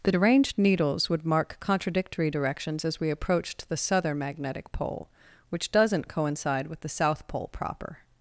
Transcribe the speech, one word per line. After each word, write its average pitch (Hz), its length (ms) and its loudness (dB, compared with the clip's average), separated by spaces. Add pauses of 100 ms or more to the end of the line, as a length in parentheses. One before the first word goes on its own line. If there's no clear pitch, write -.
The 196 80 4
deranged 214 500 6
needles 175 520 4
would 160 160 0
mark 160 340 2
contradictory 180 680 0
directions 147 560 -2
as 160 160 -2
we 160 80 0
approached - 600 -2
the 165 80 -4
southern 165 420 0
magnetic 139 520 -6
pole, - 380 -6 (400)
which - 220 -6
doesn't 214 380 2
coincide 147 580 -2
with 160 140 -12
the 151 80 -8
South 156 380 -2
Pole - 240 -6
proper. - 480 -8 (220)